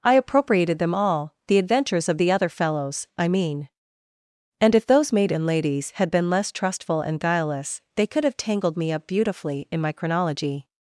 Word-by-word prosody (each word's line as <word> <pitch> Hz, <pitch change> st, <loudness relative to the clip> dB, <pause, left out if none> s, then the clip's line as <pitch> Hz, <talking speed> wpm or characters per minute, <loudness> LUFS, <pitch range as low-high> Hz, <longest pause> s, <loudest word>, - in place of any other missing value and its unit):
I 245 Hz, 0 st, +6 dB
appropriated 235 Hz, -, +3 dB
them 170 Hz, 0 st, 0 dB
all, 160 Hz, -7 st, -1 dB
the 200 Hz, -, +5 dB
adventures 195 Hz, -3 st, +1 dB
of 170 Hz, -, +1 dB
the 180 Hz, +1 st, +3 dB
other 190 Hz, -2 st, +2 dB
fellows, 150 Hz, -4 st, -3 dB
I 175 Hz, -, +1 dB
mean; 160 Hz, -6 st, -2 dB, 0.9 s
and 220 Hz, +1 st, +6 dB
if 225 Hz, 0 st, +4 dB
those 285 Hz, +3 st, +5 dB
maiden 200 Hz, -7 st, +1 dB
ladies 150 Hz, -4 st, -1 dB
had 190 Hz, -5 st, -1 dB
been 175 Hz, -1 st, +2 dB
less 190 Hz, +3 st, 0 dB
trustful 180 Hz, -4 st, -2 dB
and 155 Hz, +1 st, -4 dB
guileless, 155 Hz, -4 st, -2 dB
they 210 Hz, -1 st, +2 dB
could 305 Hz, +6 st, -1 dB
have 280 Hz, -4 st, 0 dB
tangled 200 Hz, -6 st, -2 dB
me 160 Hz, -1 st, -2 dB
up 155 Hz, 0 st, -5 dB
beautifully 185 Hz, -8 st, -3 dB
in 165 Hz, 0 st, -2 dB
my 155 Hz, -1 st, -1 dB
chronology. 155 Hz, -4 st, -3 dB
175 Hz, 180 wpm, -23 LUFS, 155-200 Hz, 0.9 s, I